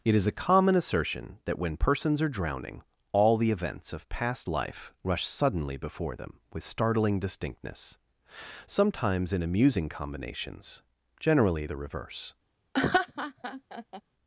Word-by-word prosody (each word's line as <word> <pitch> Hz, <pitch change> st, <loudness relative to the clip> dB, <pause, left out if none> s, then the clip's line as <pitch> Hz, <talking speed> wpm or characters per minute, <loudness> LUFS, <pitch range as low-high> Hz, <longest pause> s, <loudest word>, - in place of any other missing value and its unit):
It 110 Hz, -2 st, +4 dB
is 105 Hz, -3 st, +5 dB
a 105 Hz, -, +3 dB
common 190 Hz, -, +5 dB
assertion 80 Hz, -, 0 dB
that -, -, -3 dB
when 85 Hz, -3 st, -3 dB
persons 150 Hz, +2 st, +2 dB
are 150 Hz, -4 st, 0 dB
drowning, 75 Hz, -, -5 dB, 0.3 s
all 105 Hz, +3 st, +6 dB
the 115 Hz, 0 st, +3 dB
events 90 Hz, -5 st, -4 dB
of -, -, -11 dB
past 120 Hz, -4 st, -3 dB
life 75 Hz, -5 st, -5 dB
rush -, -, 0 dB
suddenly 70 Hz, -5 st, +1 dB
before 65 Hz, -, -7 dB
them -, -, -14 dB
with -, -, -5 dB
startling 110 Hz, -3 st, +1 dB
distinctness: 95 Hz, +1 st, -5 dB, 0.7 s
sometimes 105 Hz, -, +3 dB
in 95 Hz, -3 st, 0 dB
amusing 95 Hz, -, +3 dB
combinations: 70 Hz, -3 st, -7 dB, 0.4 s
generally 100 Hz, -, +3 dB
the 75 Hz, -, -6 dB
reverse. 70 Hz, 0 st, -9 dB
100 Hz, 125 wpm, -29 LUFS, 80-125 Hz, 0.7 s, all